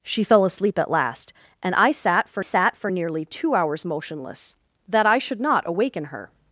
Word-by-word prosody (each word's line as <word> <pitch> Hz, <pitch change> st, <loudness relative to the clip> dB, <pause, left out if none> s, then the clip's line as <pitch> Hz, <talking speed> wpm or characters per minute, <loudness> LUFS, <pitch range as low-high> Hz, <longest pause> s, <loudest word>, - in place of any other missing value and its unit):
She 220 Hz, -, -2 dB
fell 210 Hz, -1 st, +6 dB
asleep 195 Hz, +2 st, -2 dB
at -, -, 0 dB
last, -, -, -2 dB, 0.3 s
and 185 Hz, 0 st, -2 dB
I 255 Hz, -, +6 dB
sat 175 Hz, -12 st, +1 dB
for 195 Hz, -, -6 dB
sat 185 Hz, -1 st, +1 dB
for 210 Hz, -3 st, -5 dB
nearly 165 Hz, -3 st, -4 dB
two 295 Hz, -, -3 dB
hours 155 Hz, -3 st, 0 dB
motionless, 155 Hz, -4 st, -9 dB, 0.3 s
that 215 Hz, +2 st, +3 dB
I 215 Hz, +2 st, +6 dB
should 255 Hz, -2 st, -5 dB
not 290 Hz, -, +1 dB
awaken 170 Hz, -, -2 dB
her. 145 Hz, -2 st, -13 dB
185 Hz, 195 wpm, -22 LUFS, 160-225 Hz, 0.3 s, fell